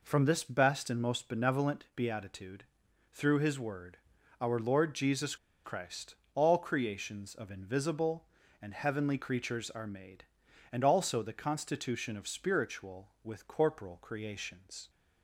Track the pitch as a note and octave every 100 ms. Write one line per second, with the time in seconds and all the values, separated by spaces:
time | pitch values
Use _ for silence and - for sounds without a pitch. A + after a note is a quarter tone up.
0 | - D3 C#3 E3 - B2+ C3+ D3 - A#2+
1 | A#2+ A#2+ - A2+ B2 C3 C#3+ D3 - -
2 | A#2+ G#2+ G2 - F#2+ F#2+ - _ _ _
3 | _ - D3 D3 D3+ C3+ A2+ F#2 F2+ -
4 | _ _ _ _ A#2+ A#2+ A2+ C#3 E3 C#3
5 | C#3 C3 D3 - _ _ - G2+ F2+ -
6 | - - _ - D#3 E3+ - D3+ A#2 G2
7 | - G#2 G2 - G2+ G2 F#2+ C3+ D3 D#3
8 | D#3+ D#3+ _ _ _ _ G#2 - C#3+ C#3
9 | C#3+ C3+ - B2 - A#2 A2 A2+ G#2+ G2
10 | F#2+ F#2 - _ _ - - A#2+ C#3 F#3
11 | F3+ A#2+ G#2+ - D3 D3+ - D3 - A#2
12 | - G#2+ F#2+ - F#3 F#3 A2 - F#2+ F#2
13 | G2+ _ A2 G#2+ - - D#3 D3 F#2+ F2
14 | - A2 G#2+ G2+ - F2+ G2 - - _
15 | _ _